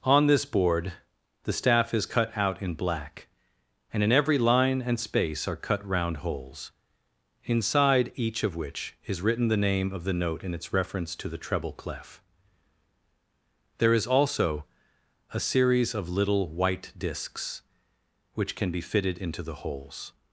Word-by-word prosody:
On 140 +3 +7
this 145 -1 +5
board 90 -7 +1 0.5
the - - -2
staff 120 -2 +3
is 110 -3 +1
cut 115 -2 0
out 100 -1 0
in 90 -4 -3
black, 80 -3 -5 0.7
and 105 -1 +1
in 105 - +3
every 145 +2 +5
line 130 +2 +4
and 120 -1 0
space 80 -8 -1
are - - -2
cut 100 -1 -2
round 85 -3 -1
holes, 70 0 -7 0.7
inside 125 +3 +3
each 115 -2 -2
of 95 -6 -1
which 80 -4 -6
is 95 -3 -3
written 115 +3 +2
the 110 - +2
name 100 -1 +1
of 95 -2 -7
the 95 - 0
note 85 -2 -2
in 90 -2 -4
its 85 0 -9
reference 95 -2 -1
to - - -6
the - - -7
treble - - -3
clef. - - -11 1.6
There 115 0 +5
is 110 -1 +3
also 125 - +2 0.7
a - - -2
series 125 -2 +3
of 95 -5 -4
little 100 +1 +1
white 95 +3 -2
discs - - -5 0.7
which - - -2
can 90 - -2
be 90 0 -3
fitted 95 0 0
into 90 -3 -6
the - - -8
holes. 70 -1 -8
100 Hz, 160 wpm, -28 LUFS, 85-120 Hz, 1.6 s, On